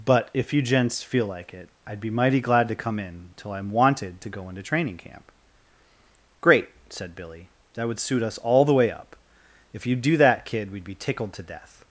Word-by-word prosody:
But, 125 -1 +3
if 130 +1 -3
you 145 - +3
gents 125 -2 +1
feel 120 -4 -1
like 90 -2 -12
it, 90 -2 -17 0.2
I'd 105 -1 -12
be 110 - -6
mighty 125 +4 +2
glad 120 -1 +2
to 110 - -4
come 115 -1 -5
in 90 -3 -11
till 105 - -13
I'm 100 0 -8
wanted 110 -6 +1
to 110 - -11
go 100 -2 -12
into 95 +1 -13
training 155 - -2
camp." - - -21 1.1
"Great," - - +5 0.2
said 90 -3 -11
Billy; 85 0 -16 0.3
"that 115 0 -4
would 115 -3 -6
suit 125 -3 -1
us 110 - -6
all 125 +4 +4
the 145 - +3
way 125 -4 +4
up. - - -14 0.6
If - - -13
you'd 125 0 -1
do 150 +6 +3
that, 130 -7 +6
Kid, 105 -4 -6
we'd 100 -2 -12
be 95 +1 -13
tickled - - -6
to - - -13
death." - - -17
115 Hz, 215 wpm, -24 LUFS, 95-125 Hz, 1.1 s, that